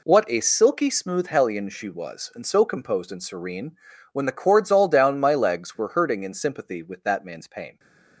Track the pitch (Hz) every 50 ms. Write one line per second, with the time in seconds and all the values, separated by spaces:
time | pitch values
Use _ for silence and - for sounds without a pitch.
0 | _ - 175 214 208 - 120 113 104 - - - 214 262 285 - 294 277 - -
1 | - 185 180 180 180 - 147 151 131 113 104 104 101 98 - - 113 98 82 85
2 | 82 67 50 - - - _ 117 120 - - - 226 233 - 135 - - 110 92
3 | 87 - 98 90 92 - 98 87 85 90 90 92 120 156 160 _ _ - - -
4 | - _ _ 139 139 131 - - - 185 202 214 208 - 202 196 202 175 151 135
5 | 131 139 139 139 139 143 151 139 110 92 87 87 87 - - - 110 98 - 170
6 | 175 143 117 98 95 95 101 - - 147 131 - - _ 95 85 80 87 92 90
7 | _ 104 98 - - 90 85 82 82 - - 104 85 65 _ _ _ _ _ _
8 | _ _ _ _